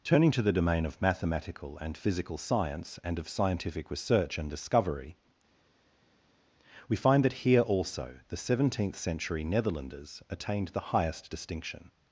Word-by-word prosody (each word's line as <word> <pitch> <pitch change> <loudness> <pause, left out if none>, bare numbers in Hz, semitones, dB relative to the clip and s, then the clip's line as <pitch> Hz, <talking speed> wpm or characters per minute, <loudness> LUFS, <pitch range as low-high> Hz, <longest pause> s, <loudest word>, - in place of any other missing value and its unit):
Turning 160 +1 +7
to 125 -2 +1
the 105 -3 +3
domain 85 -2 +2
of 80 - -6
mathematical 80 -5 -1
and 80 0 -7
physical 90 -3 -2
science - - -2
and 85 0 -3
of 80 - -9
scientific 95 -4 -2
research - - +1
and 75 -2 -5
discovery, 70 -2 0 1.7
we - - +2
find 135 +1 +6
that 130 -1 0
here 125 -1 +9
also 90 - -2
the - - -7
seventeenth 125 -6 +1
century 80 -2 -3
Netherlanders 75 - -3
attained 100 -4 -4
the - - -6
highest 80 -2 0
distinction. 80 - -9
85 Hz, 140 wpm, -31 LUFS, 80-105 Hz, 1.7 s, here